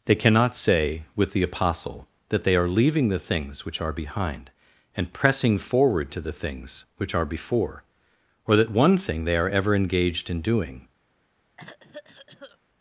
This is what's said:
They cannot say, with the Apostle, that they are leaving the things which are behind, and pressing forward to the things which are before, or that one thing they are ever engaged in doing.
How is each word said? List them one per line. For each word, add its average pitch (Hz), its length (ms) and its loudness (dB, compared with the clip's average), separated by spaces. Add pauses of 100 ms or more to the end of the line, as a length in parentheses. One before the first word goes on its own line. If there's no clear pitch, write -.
They 113 100 4
cannot 117 400 4
say, 80 500 0 (100)
with 98 180 0
the 92 100 2
Apostle, - 640 -2 (200)
that 107 140 0
they 92 120 4
are 90 120 4
leaving 127 420 2
the 92 100 0
things 73 460 -6
which - 160 -8
are 80 120 -4
behind, 78 560 -6 (460)
and 92 180 -6
pressing 131 440 2
forward 113 540 0
to 87 100 -8
the 76 120 -6
things 65 520 -10 (120)
which - 160 -6
are 85 120 0
before, 85 600 -6 (600)
or 107 100 6
that 110 160 4
one 147 260 4
thing 82 280 -4
they 85 120 2
are 85 120 0
ever 101 260 2
engaged 90 560 0
in 85 100 -2
doing. 78 460 -4 (1900)